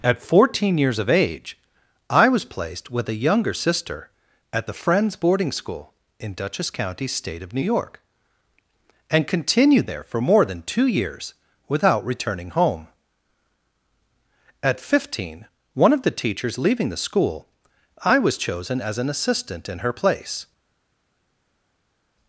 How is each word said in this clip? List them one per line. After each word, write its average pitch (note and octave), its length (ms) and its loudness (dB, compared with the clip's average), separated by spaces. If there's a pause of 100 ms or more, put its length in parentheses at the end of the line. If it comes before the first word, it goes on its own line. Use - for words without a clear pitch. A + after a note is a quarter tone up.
At B2 160 2
fourteen G3 600 2
years C3 180 2
of G#2+ 140 0
age, C3+ 480 -2 (500)
I E3+ 180 6
was B3+ 160 0
placed, F2 460 -10
with A#2+ 180 -2
a A2 160 -4
younger D#3+ 300 2
sister, - 560 -4 (420)
at A2+ 160 -4
the G#2 80 -8
Friends' G3 440 0
Boarding F3+ 340 2
School, - 420 -10 (280)
in G#2 140 -8
Dutchess G2+ 360 -6
county, G#2+ 380 -6
State E2+ 340 -8
of F#2 100 -14
New C3+ 120 -2
York, - 360 -4 (1080)
and D#3 160 2
continued A3+ 640 4
there D2 160 -8
for - 180 -4
more F3 240 4
than F2+ 180 -6
two C4 240 0
years, G2 460 -4 (340)
without D3 380 2
returning F#2+ 460 -4
home. G#2 380 0 (1700)
At B2+ 180 0
fifteen, F#2 640 -2 (260)
one G3 220 6
of C4 80 -2
the - 100 0
teachers A2+ 460 -4
leaving F3 320 0
the D#2+ 60 -6
school, G2 520 -2 (560)
I A#3 140 4
was F#3+ 180 2
chosen G2 460 -4
as G#2+ 160 -4
an B2+ 100 -2
assistant C#3+ 580 -4
in F2+ 120 -8
her A#2+ 140 -2
place. - 540 -2 (1800)